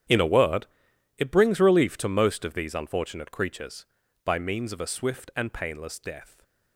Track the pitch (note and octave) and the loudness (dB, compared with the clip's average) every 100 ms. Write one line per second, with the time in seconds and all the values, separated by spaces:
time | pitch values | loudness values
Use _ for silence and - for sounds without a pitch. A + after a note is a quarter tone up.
0 | _ A#2 E2 G#2+ G2 F2+ - _ _ _ | _ 4 6 6 4 0 -6 _ _ _
1 | _ _ C3+ F3 A3+ F3+ F#3+ F3+ B2+ - | _ _ 0 4 4 4 6 6 2 -2
2 | G#2 G2 G#2+ - E2+ E2 D#2+ E2 D2+ F#2 | -2 2 2 0 -6 -6 -6 -6 -4 -4
3 | E2 E2 D2+ - F#2 - C#2 - _ _ | -4 -8 -12 -6 -6 -6 -14 -14 _ _
4 | _ _ - E2+ F2 G#2+ A#2 F#2+ E2 - | _ _ -4 -2 -2 -6 -6 -8 -8 -4
5 | B2+ C3 - - A#2 - E2+ D2+ D#2+ - | -4 -6 -10 -8 -8 -6 -8 -8 -12 -12
6 | - D2+ - _ _ _ _ | -12 -14 -18 _ _ _ _